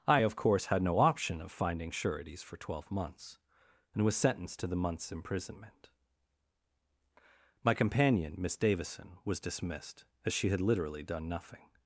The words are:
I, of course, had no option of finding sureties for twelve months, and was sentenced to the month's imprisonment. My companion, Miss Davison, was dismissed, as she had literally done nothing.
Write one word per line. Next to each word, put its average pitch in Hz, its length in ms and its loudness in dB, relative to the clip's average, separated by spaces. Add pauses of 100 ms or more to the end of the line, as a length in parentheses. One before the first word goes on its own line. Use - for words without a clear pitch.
I, 147 140 6
of 110 180 4
course, 101 300 4
had 95 160 2
no 87 160 4
option 135 420 2
of 82 100 -10
finding 82 400 -4
sureties 78 520 -6
for - 140 -14
twelve 78 320 -8
months, - 500 -8 (560)
and 107 100 2
was 107 100 4
sentenced - 440 0
to - 80 -4
the 90 100 -2
month's 85 340 -4
imprisonment. 95 760 -10 (1700)
My 117 100 4
companion, 110 640 2
Miss 90 200 -4
Davison, 87 680 -2
was 98 160 -2
dismissed, - 640 -8 (200)
as 113 100 -2
she 98 160 0
had 95 100 0
literally 82 420 0
done 80 240 -6
nothing. - 440 -8 (140)